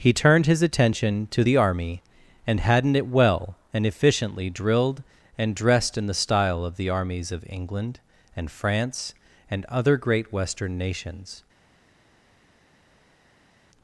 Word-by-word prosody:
He 125 - +6
turned 155 +3 +6
his 165 +1 +4
attention 110 -8 +1
to 120 +3 +1
the 125 +4 +4
Army 90 -6 0 0.4
and 110 -3 0
hadn't 125 +4 +3
it 140 -2 0
well 110 -7 +3 0.2
and 110 -1 0
efficiently 110 -6 +1
drilled 120 +9 0 0.3
and 110 -1 -1
dressed 115 +3 +2
in 105 -2 -3
the 100 - -3
style 95 -2 +1
of 85 +1 -8
the 95 -1 -4
armies 90 -1 -4
of 85 - -9
England 100 +6 -8 0.3
and 85 -3 -8
France 110 +8 -3 0.4
and 95 -2 -5
other 130 +5 +2
great 115 -3 -1
western 95 -1 -5
nations. 90 +1 -8
105 Hz, 135 wpm, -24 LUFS, 95-125 Hz, 0.4 s, He